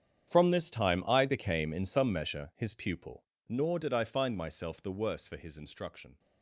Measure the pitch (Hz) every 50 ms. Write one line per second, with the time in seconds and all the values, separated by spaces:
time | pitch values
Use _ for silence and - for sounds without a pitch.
0 | _ _ _ _ _ _ - 175 175 180 175 175 165 - - 113 104 92 87 92
1 | - - 123 131 135 135 139 - - 107 85 80 78 78 78 87 95 - - 139
2 | 135 123 95 80 76 - - 73 71 78 _ _ 120 107 - - - 104 85 -
3 | - - - - _ _ _ _ _ - 113 127 147 165 175 165 156 143 123 117
4 | 113 - - 135 135 131 113 90 82 80 - - 87 82 80 - - 98 95 98
5 | 110 107 85 - - - 85 76 - 82 73 76 78 - - - 101 80 - -
6 | - 64 65 _ _ _ _ _